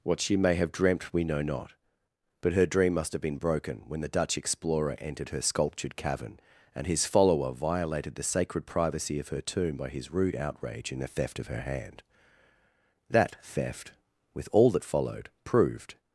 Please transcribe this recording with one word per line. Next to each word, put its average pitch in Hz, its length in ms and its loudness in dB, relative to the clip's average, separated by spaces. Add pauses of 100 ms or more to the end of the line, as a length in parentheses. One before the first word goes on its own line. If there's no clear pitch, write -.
What 85 160 0
she - 160 0
may 92 200 4
have 82 160 0
dreamt 92 420 2
we 85 100 2
know 78 200 0
not; 71 300 -4 (680)
but 87 120 2
her 92 120 6
dream 90 300 2
must 80 180 -2
have 76 80 -4
been 76 160 -4
broken 76 500 -2
when 76 140 -4
the 76 80 -4
Dutch 85 260 0
explorer 76 640 -2
entered 73 320 -8
her 69 140 -6
sculptured - 520 -2
cavern, 60 440 -4 (340)
and 69 140 -4
his 82 180 2
follower 80 460 6
violated 78 640 -2
the 69 80 -8
sacred - 420 -2
privacy 78 540 -2
of 71 80 -8
her 69 140 -4
tomb 85 360 -2
by 65 120 -6
his 65 200 -10
rude 90 260 0
outrage 60 560 -6
in 65 60 -6
the 65 100 -4
theft - 300 -4
of - 120 -8
her 60 120 -6
hand. 65 400 -8 (1080)
"That - 340 2
theft, - 460 -6 (420)
with 69 180 -8
all 117 200 8
that - 120 0
followed, 60 460 -4 (140)
proved 67 540 2 (180)